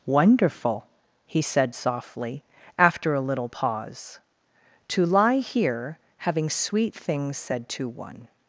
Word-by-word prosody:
"Wonderful," 180 - +4 0.4
he 160 - 0
said 135 -4 +1
softly, 120 +1 -5 0.4
after 170 -3 +5
a 140 - +1
little 130 -2 -3
pause, 110 -2 -5 0.7
"to 180 - +2
lie 205 +9 +5
here 155 - -2 0.2
having 160 -3 -1
sweet 215 +8 0
things 140 -4 -4
said 125 -2 -6
to 130 - -5
one. 115 - -13
145 Hz, 120 wpm, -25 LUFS, 125-180 Hz, 0.7 s, after